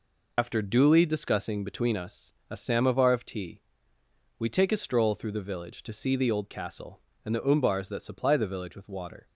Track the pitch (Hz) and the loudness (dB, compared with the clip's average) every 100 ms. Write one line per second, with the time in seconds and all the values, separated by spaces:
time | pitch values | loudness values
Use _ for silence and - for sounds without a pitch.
0 | _ _ _ - 117 113 101 120 143 165 | _ _ _ -4 0 -2 2 4 6 6
1 | 170 156 - 107 - 104 101 - 120 104 | 4 0 0 0 0 -4 -4 -2 0 0
2 | 90 - - _ _ 107 - 120 131 127 | -4 -14 -20 _ _ -10 -2 2 2 4
3 | 127 123 - 110 90 87 _ _ _ _ | 4 4 -2 -8 -8 -12 _ _ _ _
4 | _ _ _ _ 113 - 190 220 - 120 | _ _ _ _ -2 2 2 2 0 2
5 | 110 104 110 104 95 92 87 - - 107 | 2 0 -4 -4 -4 -6 -8 -12 -12 -6
6 | 131 131 127 107 101 - 87 - - - | -2 0 2 0 -4 -8 -8 -8 -14 -16
7 | _ _ 110 123 135 147 123 95 98 98 | _ _ -4 -2 2 4 4 0 -4 -8
8 | - 104 131 147 101 95 90 - - 95 | -8 -4 0 2 0 -4 -8 -12 -10 -10
9 | 87 82 _ | -8 -12 _